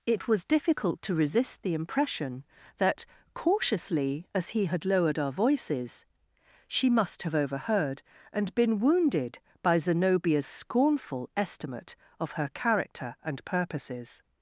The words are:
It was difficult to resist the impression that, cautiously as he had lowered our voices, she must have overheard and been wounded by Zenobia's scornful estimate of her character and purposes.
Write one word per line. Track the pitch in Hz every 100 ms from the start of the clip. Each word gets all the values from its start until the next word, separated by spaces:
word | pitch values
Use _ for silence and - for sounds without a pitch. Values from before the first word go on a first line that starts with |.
| -
It | 220 -
was | 214
difficult | - 311 - 311 185 -
to | -
resist | 165 147 214 262 -
the | 190
impression | 160 165 - 285 - 139 127 - _ - _
that, | 185 - - _ _
cautiously | - 330 415 - 185 - 156 139 143 -
as | 190 -
he | 226 185
had | 170 185
lowered | 190 165 151
our | 143
voices, | 143 233 294 - 135 123 - - _ _ _ _ _ _
she | - 262
must | 233 190 -
have | 170
overheard | 151 139 139 - 214 147 135 _ - -
and | 208 196
been | - 233 214
wounded | 247 359 311 156 123 - _ _
by | 175 170
Zenobia's | 175 170 185 185 175 147 -
scornful | - - 240 294 294 - 127 123 -
estimate | 202 - 160 120 - - _ _
of | 160
her | - 147
character | - 233 208 - - 127 -
and | 160 139
purposes. | - 180 175 175 - 123 120 - _ _